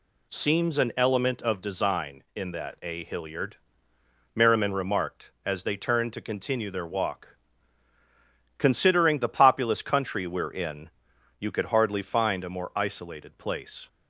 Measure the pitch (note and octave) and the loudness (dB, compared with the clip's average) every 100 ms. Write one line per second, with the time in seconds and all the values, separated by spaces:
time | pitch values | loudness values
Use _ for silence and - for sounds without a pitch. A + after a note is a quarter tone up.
0 | _ _ _ - D3 E3 E3+ D3 B2 - | _ _ _ -2 2 2 2 2 0 2
1 | B2+ C3 B2+ A#2+ A#2 G2+ G2+ F#2 G#2 F2+ | 2 4 0 0 -2 -2 -4 0 0 0
2 | D2 C2+ _ G#2+ F#2 E2+ C#2+ - F2 E2+ | -4 -12 _ -8 -6 -6 -8 -8 -10 -8
3 | E2+ F2+ D#2+ E2 G2+ - _ _ _ _ | -6 -8 -6 -8 -8 -10 _ _ _ _
4 | _ _ _ A2+ A#2 A2+ G2+ G2 F#2+ G2+ | _ _ _ 4 6 6 2 -2 0 0
5 | D#2 _ - _ G2 G2 A2 G2+ - A#2+ | -2 _ -20 _ -4 -4 -4 -6 -2 0
6 | A#2 A2+ - G#2 - C3 G#2 F2+ E2+ F#2+ | 0 -6 -8 -8 -4 -4 -4 -6 -4 -2
7 | F2 C#2+ - _ _ _ _ _ _ _ | -2 -4 -18 _ _ _ _ _ _ _
8 | _ _ _ _ _ _ C3+ B2 F#3 F3 | _ _ _ _ _ _ 2 4 2 4
9 | E3 D3 A#2+ - C3+ B2+ A#2 G#2+ - C#3 | 2 2 -4 6 6 8 0 0 0 -2
10 | C3+ G#2 F2+ F2+ D#2 F#2 E2 D2 E2+ _ | 0 -4 -4 -2 -4 -4 -4 -6 -14 _
11 | _ _ _ _ G#2 G2 F2 A2 A2 G2+ | _ _ _ _ -4 -2 2 4 4 0
12 | F#2+ A#2 A2 F#2+ F2+ F2+ F2+ G#2 G2+ - | 0 0 2 0 -4 -6 -6 -2 -4 -4
13 | E2+ D#2 D2 _ G#2+ E2 - - - _ | -10 -12 -14 _ -6 -6 -6 -16 -18 _